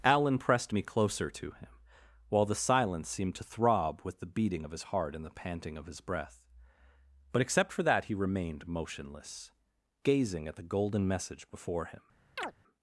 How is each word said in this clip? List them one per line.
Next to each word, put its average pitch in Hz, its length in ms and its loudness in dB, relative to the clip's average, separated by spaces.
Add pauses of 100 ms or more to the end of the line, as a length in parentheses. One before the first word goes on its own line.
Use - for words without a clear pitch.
Alan 143 340 6
pressed 123 360 2
me 104 120 2
closer 98 480 0
to 78 220 -10
him, - 260 -20 (500)
while 104 160 6
the 104 100 0
silence 98 540 2
seemed 92 280 -2
to - 80 -12
throb 101 600 2
with 92 160 -8
the - 60 -12
beating 90 380 -2
of 78 100 -10
his 80 120 -10
heart 80 320 -2
and 78 80 -8
the 78 60 -12
panting 85 480 -8
of 76 80 -12
his 76 140 -14
breath. - 460 -8 (880)
But 120 100 4
except 190 300 2
for - 100 -2
that 127 240 4
he 110 80 -4
remained 90 520 -2
motionless, 78 840 -8 (500)
gazing 101 460 0
at - 80 -12
the - 60 -14
golden 101 440 0
message - 440 -4
before 85 360 -6
him. - 160 -18 (800)